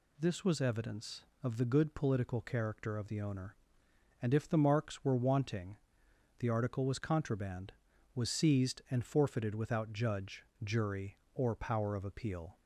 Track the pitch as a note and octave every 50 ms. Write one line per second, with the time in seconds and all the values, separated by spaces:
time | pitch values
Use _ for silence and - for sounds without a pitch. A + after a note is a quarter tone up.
0 | _ _ _ - D3+ F3 E3+ - - G3 D#3+ B2+ C3+ B2 A2 A2+ A2 A2+ G#2+ G#2+
1 | - - - - - _ _ _ - B2+ A2+ A2+ B2+ A#2+ B2 D3 D#3 D3+ _ -
2 | D3 C3+ C3+ B2 A#2+ - B2 A2+ - - - A#2+ A2 G#2+ G#2+ _ - A2+ G#2+ G#2+
3 | G2+ G#2 G#2+ G#2 G2+ G2+ G2+ F#2+ F#2 G2+ - _ _ _ _ _ _ _ _ _
4 | _ _ _ _ - A#2+ C3+ D3+ - - - D#3+ D3 C#3+ C#3+ D3+ - - - -
5 | - C3+ C3 B2 A#2+ B2+ C3+ C#3 C3+ - - G2 F2 F#2 G#2 - _ _ _ _
6 | _ _ _ _ _ _ _ _ - A#2 A2+ A2+ A#2+ A#2+ - C3+ C3 C3 C3 -
7 | - - D#3+ D#3+ D3 - A2+ F#2 G#2 G2 F2+ F2+ F#2 G2+ - _ _ _ _ _
8 | _ _ _ B2+ A#2 - - - - D#3+ C#3+ C3 C3 B2+ - - - - C3+ B2
9 | A2 - - D3+ D3 C3 - B2 A2 G#2+ G2 A2 A2+ - A#2 A2 A2 A2 A2 G#2
10 | A#2+ A2+ G#2 G2 F#2+ G2 - - - _ _ _ A2+ G2+ A2 A#2 G#2+ G2+ G2 G2
11 | G2 G2 - _ _ _ _ C#3+ C3 A#2 A2 - - - A#2 G#2+ G#2+ G#2 G#2 G2
12 | F#2 G2+ - - - A2 F#2 F2 E2 F2+ - _ _